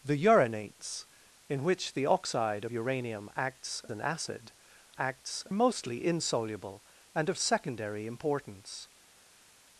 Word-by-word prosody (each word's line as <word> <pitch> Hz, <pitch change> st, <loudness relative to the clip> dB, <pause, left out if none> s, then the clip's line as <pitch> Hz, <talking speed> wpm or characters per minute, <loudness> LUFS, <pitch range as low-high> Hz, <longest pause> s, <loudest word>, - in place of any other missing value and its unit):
The 145 Hz, +2 st, +1 dB
uranates, 130 Hz, -, +4 dB, 0.4 s
in 140 Hz, -2 st, -2 dB
which 185 Hz, +1 st, +1 dB
the 140 Hz, -1 st, 0 dB
oxide 110 Hz, -, +2 dB
uranium 115 Hz, -3 st, -3 dB
acts -, -, -3 dB
an -, -, -7 dB
acid, -, -, -4 dB, 0.5 s
acts 130 Hz, 0 st, -3 dB
mostly 200 Hz, -, +2 dB
insoluble 110 Hz, -, -1 dB, 0.3 s
and 160 Hz, +2 st, +2 dB
of 190 Hz, -, -2 dB
secondary 115 Hz, -, 0 dB
importance. 120 Hz, -4 st, -5 dB
130 Hz, 105 wpm, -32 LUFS, 110-160 Hz, 0.5 s, uranates